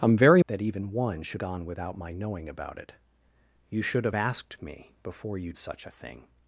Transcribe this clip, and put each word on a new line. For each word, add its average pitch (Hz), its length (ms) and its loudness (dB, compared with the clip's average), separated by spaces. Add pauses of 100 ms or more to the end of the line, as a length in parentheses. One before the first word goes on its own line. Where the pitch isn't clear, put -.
I'm 113 140 8
very 156 300 10
that 101 140 -4
even 101 300 -4
one 104 320 -2
should - 160 -8
gone 90 260 -4
without 90 320 -6
my 85 140 -10
knowing 90 380 -6
about 73 280 -10
it. - 180 -16 (760)
You 110 100 -2
should 117 240 0
have 110 120 0
asked 110 480 -2
me - 400 -16
before 101 340 -10
you 87 180 -8
such - 300 -8
a - 40 -14
thing." 60 360 -16 (220)